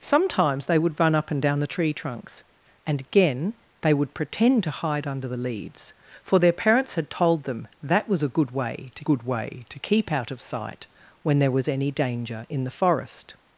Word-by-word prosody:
Sometimes 285 - +3
they 170 -2 +4
would 165 -1 -1
run 160 -1 +5
up 155 0 +1
and 150 - -1
down 145 +1 +1
the 145 0 -2
tree 165 -3 0
trunks, 135 -6 -8 0.4
and 150 -2 0
again 165 - +2 0.3
they 155 -2 +5
would 145 -1 -1
pretend 220 - +3
to 160 - -2
hide 150 +1 -3
under 135 -2 -5
the 125 0 -6
leaves, 120 -4 -7 0.3
for 190 - +4
their 175 -1 +6
parents 225 +8 +3
had 165 -3 -3
told 165 -4 +2
them 130 -4 -6 0.2
that 205 +10 +1
was 185 -7 +1
a 140 -4 -2
good 155 -5 +2
way 130 0 -5
to 150 - -11
good 145 -5 +2
way 125 0 -5
to 140 - -12
keep 210 +5 +1
out 135 -4 -2
of 130 - -9
sight - - -7 0.3
when 145 -2 +2
there 140 -2 +4
was 130 +1 0
any 140 0 0
danger 120 -5 -4
in 140 -4 -3
the 130 - -6
forest. 180 -4 -1
145 Hz, 210 wpm, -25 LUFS, 130-170 Hz, 0.4 s, their